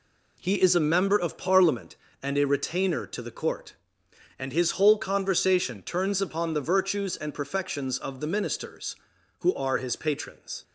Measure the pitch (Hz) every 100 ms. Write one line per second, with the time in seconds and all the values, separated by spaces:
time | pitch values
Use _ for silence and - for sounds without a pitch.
0 | _ _ _ _ 180 202 180 170 151 170
1 | 196 202 175 - 180 190 180 117 85 -
2 | _ _ 139 143 139 139 - 180 190 139
3 | 101 - 117 - 160 113 - - _ _
4 | _ _ - _ 131 139 170 - 202 214
5 | 190 196 190 180 190 185 - 107 - 175
6 | 190 190 180 160 165 156 135 190 185 202
7 | 196 - 151 147 143 196 180 147 131 123
8 | 143 131 151 202 185 - 98 - - -
9 | _ _ _ _ 175 147 135 131 127 -
10 | 156 143 - 78 - - _